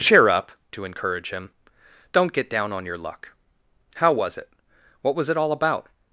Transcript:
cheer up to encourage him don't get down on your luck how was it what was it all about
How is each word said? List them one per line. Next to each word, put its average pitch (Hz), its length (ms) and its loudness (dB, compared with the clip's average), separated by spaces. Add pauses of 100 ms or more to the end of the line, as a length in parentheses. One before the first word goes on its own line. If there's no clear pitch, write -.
cheer 147 280 6
up 92 220 0 (220)
to 98 140 -10
encourage 90 420 -8
him 92 220 -10 (600)
don't 180 220 2
get 131 160 -2
down 104 240 -2
on 92 140 -8
your 87 100 -6
luck 82 360 -14 (640)
how 165 160 4
was 98 260 -2
it - 100 -18 (540)
what 135 120 0
was 156 140 -2
it 160 80 0
all 156 160 0
about 151 380 -2 (220)